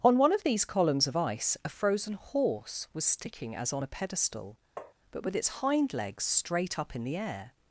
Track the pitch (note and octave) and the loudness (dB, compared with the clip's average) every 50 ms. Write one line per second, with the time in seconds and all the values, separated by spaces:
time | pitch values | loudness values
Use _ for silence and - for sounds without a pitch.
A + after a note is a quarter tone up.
0 | - B3+ B3 B3+ C4+ D4+ F#4+ G#4 - D#4+ A3+ G3+ - - - G3 F3 D#3+ C#3 C#3 | 8 8 8 8 6 6 6 4 2 2 2 2 0 0 2 4 4 4 4 4
1 | - C#3+ B2 E3+ F3 B2 G#2+ A2+ - - - - - - - - - G3+ G3 G#3 | 2 2 2 0 0 0 -2 -2 -2 -4 -4 -4 -6 -10 -4 0 2 2 2 2
2 | - G#3+ G#3 G3 - - - C#4 C#4 F#3 A2+ G#2 G#2+ - - - - - - D#3 | -2 -6 -8 -8 -10 -4 0 2 2 2 0 -2 -6 -10 -10 -10 -10 -8 -6 -2
3 | - - - - - A#3 - - C3+ A2+ A2 - B2 - C#3+ C#3 C3+ C3 - - | -2 -2 -2 -2 -6 -12 -10 -8 -10 -8 -6 -4 -4 -4 -2 -4 -4 -6 -6 -6
4 | G3 F#3+ F#3+ - - - - A2 G#2 G2 A2 _ _ _ _ - - - _ _ | -6 -4 -2 -2 -2 -2 -4 -6 -10 -10 -14 _ _ _ _ -14 -14 -14 _ _
5 | _ _ - - - F#3+ F#3+ - - - - - - C4+ D4 D4+ D4 C4 - A#2+ | _ _ -12 -6 -6 -2 -2 -2 -4 -4 -4 -2 0 2 4 4 2 2 0 -4
6 | G#2 G2+ - - - - - - - - E3+ F3 F#3 F3 - - D3 - - B2 | -4 -4 -6 -6 -4 -2 -2 -2 -2 0 -2 -2 -2 -2 -4 -6 -6 -6 -6 -6
7 | A#2 B2+ D3+ F#3 A3 G3 A2+ G2 G2 B2 _ _ _ _ | -6 -4 -4 -4 -6 -6 -6 -8 -10 -14 _ _ _ _